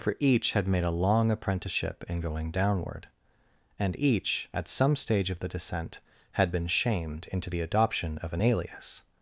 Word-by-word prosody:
For 105 -1 -1
each 135 -5 +4
had 100 -3 +1
made 90 -2 +2
a 85 -1 -1
long 105 +5 +3
apprenticeship 95 -4 -2
in 85 0 -3
going 80 -1 -4
downward; 95 +1 -1 0.7
and 95 -3 -1
each, 130 -9 +1
at - - -5
some 140 +3 +4
stage 105 -9 +2
of 95 -2 -6
the 90 - -3
descent, 85 -2 -3 0.3
had 95 -3 +2
been 85 -1 -2
shamed 85 -5 0
into 90 -1 -3
the 85 -1 -3
adoption 85 -3 +1
of 85 0 -7
an 85 - -3
alias. 120 +2 0
95 Hz, 175 wpm, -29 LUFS, 85-110 Hz, 0.7 s, each